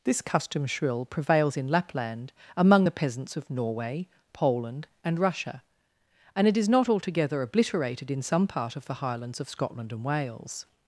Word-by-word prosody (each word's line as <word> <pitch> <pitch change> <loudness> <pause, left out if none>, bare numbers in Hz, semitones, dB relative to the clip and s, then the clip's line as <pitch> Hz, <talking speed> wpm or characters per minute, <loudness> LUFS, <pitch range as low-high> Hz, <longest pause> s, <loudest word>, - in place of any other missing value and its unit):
This 125 - +2
custom 160 -3 -1
shrill 125 -1 -2
prevails 150 0 +2
in 135 -2 -3
Lapland, 130 -7 -2 0.2
among 190 +2 +8
the 175 - +4
peasants 135 -4 -4
of 150 -1 -8
Norway, 120 +6 -4 0.2
Poland, 130 0 -1 0.2
and 165 0 -1
Russia; 190 -4 -1 0.7
and 195 +2 +5
it 215 0 +5
is 220 -2 +2
not 255 0 +5
altogether 170 -9 +1
obliterated 145 - 0
in 135 -1 -3
some 165 +8 +2
part 115 -8 -5
of 140 - -10
the 135 - -6
highlands 125 0 -6
of 140 - -8
Scotland 120 -4 -6
and 115 0 -8
Wales. 140 -5 -4
145 Hz, 165 wpm, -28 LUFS, 125-170 Hz, 0.7 s, among